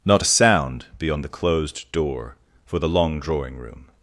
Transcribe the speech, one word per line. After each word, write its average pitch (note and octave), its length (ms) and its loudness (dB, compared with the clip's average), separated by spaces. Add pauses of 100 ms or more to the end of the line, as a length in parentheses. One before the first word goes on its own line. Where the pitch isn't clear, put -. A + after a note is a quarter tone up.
Not G2+ 200 4
a - 40 -4
sound, D2+ 600 2 (120)
beyond D2 280 -2
the C#2+ 40 -12
closed D#2+ 640 -2
door, C2 460 -4 (280)
for F2 140 -4
the D#2+ 80 0
long D#2+ 320 2
drawing C#2+ 380 -4
room. B1 320 -16 (140)